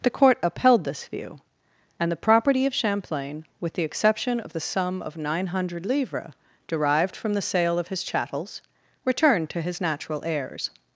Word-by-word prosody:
The 250 - +5
court 260 0 +6
upheld 235 +4 +5
this 140 -1 -6
view, - - -9 0.6
and 170 0 +1
the - - 0
property 230 - +4
of 275 - 0
Champlain, 155 - -2
with 170 -2 -4
the 175 - -1
exception 215 +8 +1
of - - -11
the 165 - -3
sum 185 +3 -2
of 155 +1 -9
nine 160 +4 -2
hundred 180 -1 -4
livres, 255 - -2 0.3
derived 155 +3 +2
from 215 -2 -3
the 205 - 0
sale 170 -2 +1
of 175 -1 -3
his 190 -1 -3
chattels, - - -4 0.4
returned 255 - +4
to 170 - -3
his 175 +1 -4
natural 155 -3 -3
heirs. 150 -5 -3
175 Hz, 175 wpm, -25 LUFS, 160-220 Hz, 0.6 s, court